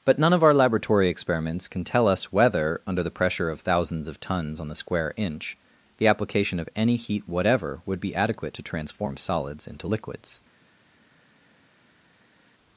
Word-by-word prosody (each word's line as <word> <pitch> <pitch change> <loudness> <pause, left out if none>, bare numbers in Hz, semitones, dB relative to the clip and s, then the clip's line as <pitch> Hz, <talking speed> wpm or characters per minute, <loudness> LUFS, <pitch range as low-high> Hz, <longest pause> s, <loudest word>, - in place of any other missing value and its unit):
But 130 - +5
none 160 +4 +5
of 180 - +4
our 155 -2 +9
laboratory 110 -7 +4
experiments 85 0 -2
can 90 - -6
tell 120 +5 +3
us 95 -2 +2
whether, 80 +2 +3
under 90 -2 -1
the 85 - -4
pressure 90 -2 0
of 80 - -7
thousands 85 -3 0
of - - -11
tons 80 -4 -4
on 80 - -8
the 75 - -9
square - - -1
inch, 90 -8 -5 0.4
the - - +3
application 100 -3 +2
of 80 - -7
any 115 +3 +3
heat 110 -3 -4
whatever 90 +1 +1
would 95 -1 -4
be - - -5
adequate - - -2
to - - -10
transform 75 -3 -6
solids 70 +2 -2
into - - -10
liquids. - - -6
90 Hz, 165 wpm, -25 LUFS, 80-105 Hz, 0.4 s, our